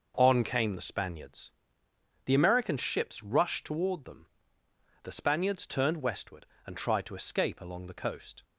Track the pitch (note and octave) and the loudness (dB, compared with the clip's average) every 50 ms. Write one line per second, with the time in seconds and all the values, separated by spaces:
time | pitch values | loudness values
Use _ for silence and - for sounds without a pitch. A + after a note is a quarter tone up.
0 | _ _ - - B2+ C3 B2+ B2 A2+ - - A#2+ A2+ G#2+ F#2+ F2 - - - - | _ _ 2 6 6 6 6 6 2 2 0 0 0 0 -2 -4 -6 -6 -4 -4
1 | G2 F2+ E2+ D#2+ C#2+ C2 - - - - _ _ _ _ _ _ _ _ _ _ | -4 -2 -4 -8 -10 -12 -14 -16 -18 -18 _ _ _ _ _ _ _ _ _ _
2 | _ _ _ _ _ - C3 C3+ D3+ F#3 A3+ B3 A3+ - D#3 B2+ - - - F#3+ | _ _ _ _ _ 4 6 6 6 6 6 4 2 0 -2 -2 -2 -2 0 -2
3 | - - - - G#2+ G2+ A2 C#3+ - - - - - - D3+ D#3 F3+ F#3+ F#3 E3 | -2 -2 -6 -12 -6 2 2 2 4 2 -2 -6 -4 -4 -2 -2 0 -2 -2 -4
4 | B2+ - C2+ - E2 _ _ _ _ _ _ _ _ _ _ _ _ _ _ _ | -8 -14 -16 -16 -20 _ _ _ _ _ _ _ _ _ _ _ _ _ _ _
5 | - - - - - D3 D3 D#3+ F#3 G3+ G3 - - - - C#3 C3 D3 E3+ D#3+ | -8 -6 -6 -2 0 0 0 2 0 -2 -2 -4 -6 -4 0 2 2 2 2 0
6 | B2+ B2 F#2+ - - - - D2+ - _ _ _ _ - F#2 - - A#2+ A2 G2+ | -2 -2 -2 -2 -10 -12 -16 -20 -20 _ _ _ _ -10 -8 -4 0 0 0 0
7 | F#2 - G2+ F#2 - - - - F3 A#2+ - - F2+ F2 F2+ F2+ F2+ F2+ F2+ - | 0 -6 -8 -6 -6 -4 -2 0 -2 -2 -2 -6 -10 -10 -8 -8 -10 -10 -10 -4
8 | - A2+ E2 D2 - - - - _ _ _ | -4 -4 -4 -4 -14 -18 -18 -20 _ _ _